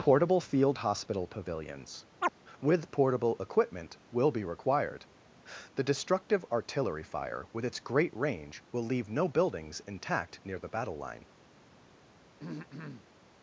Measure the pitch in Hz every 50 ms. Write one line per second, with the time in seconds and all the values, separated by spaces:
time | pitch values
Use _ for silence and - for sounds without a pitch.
0 | - 147 131 143 170 165 185 180 - - - 135 135 139 135 - - 107 104 -
1 | - - 101 98 90 - - 107 90 90 82 80 78 73 71 69 - - - -
2 | - - - - 359 320 - - - - - - 131 143 175 175 147 - - -
3 | 135 131 127 113 117 117 113 - 95 - - 214 226 - - 90 82 80 - -
4 | - - - 120 127 151 - 113 98 85 85 - - 131 135 147 110 69 - -
5 | - - - - - - - - - - - - - - - - 131 139 139 -
6 | - - 180 190 - - 214 190 175 - 120 117 - - - 143 131 101 78 78
7 | 78 - - 73 69 64 57 64 - - - 113 117 120 - - - - 117 143
8 | 175 - - 104 131 160 - - 147 - - - - - - 123 117 113 131 123
9 | 110 - 110 135 185 170 127 156 185 165 107 82 78 78 - - - - 104 90
10 | - - 175 123 87 - - - - 98 95 90 90 82 - 110 123 110 82 73
11 | 69 64 57 57 62 - - - - - - - - - - - - - - -
12 | - - - - - - - - 147 170 165 151 - - 139 151 160 147 131 107
13 | 101 - - - - - - -